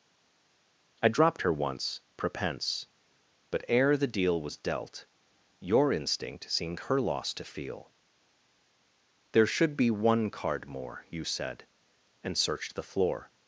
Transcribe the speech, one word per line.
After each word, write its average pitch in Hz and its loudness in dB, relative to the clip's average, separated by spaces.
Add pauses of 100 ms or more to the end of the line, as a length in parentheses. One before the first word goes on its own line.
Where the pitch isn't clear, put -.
(1000)
I 110 4
dropped 156 4
her 87 4
once, 71 -4 (160)
prepense; - -4 (640)
but, - -4
ere 135 4
the 139 0
deal 90 2
Was 73 -8
dealt, 67 -6 (540)
your 120 4
instinct 69 -4
seemed 85 -4
her 135 -2
loss 73 -2
to - -10
feel: - -10 (1400)
'There 110 8
should 151 2
be 120 4
one 110 4
card 73 -4
more,' 65 -10
You 82 -6
said, 65 -6 (580)
and 92 -4
searched - -4
the 80 -6
floor. 85 -2 (160)